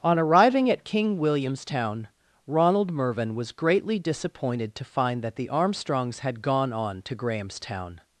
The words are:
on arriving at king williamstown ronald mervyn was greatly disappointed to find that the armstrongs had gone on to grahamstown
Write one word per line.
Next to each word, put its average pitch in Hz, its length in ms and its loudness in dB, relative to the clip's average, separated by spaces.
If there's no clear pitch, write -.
on 165 140 4
arriving 208 500 6
at 220 160 0
king 214 360 0
williamstown 135 880 -2
ronald 175 440 4
mervyn 117 440 -2
was 117 160 -6
greatly 190 480 2
disappointed 123 760 -4
to 127 100 -10
find 123 380 -2
that 113 120 -6
the 127 140 -6
armstrongs 139 720 -2
had 123 220 -6
gone 135 320 0
on 104 300 -4
to - 100 -10
grahamstown 101 880 -6